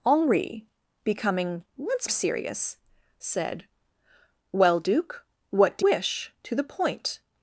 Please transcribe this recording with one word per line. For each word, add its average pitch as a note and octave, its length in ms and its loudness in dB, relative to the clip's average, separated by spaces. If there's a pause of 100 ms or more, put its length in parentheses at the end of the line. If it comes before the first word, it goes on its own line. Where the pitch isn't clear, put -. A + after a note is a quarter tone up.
Henri, B3+ 600 2 (380)
becoming F#3 600 -2 (140)
once A4 320 -4
serious, - 720 -4 (420)
said, - 480 -6 (840)
"Well, F3+ 260 4
duke, A3+ 460 -2 (240)
what G3 280 4
do - 80 0
wish? - 520 0 (120)
To - 120 -6
the C#4 80 0
point." - 560 -6 (240)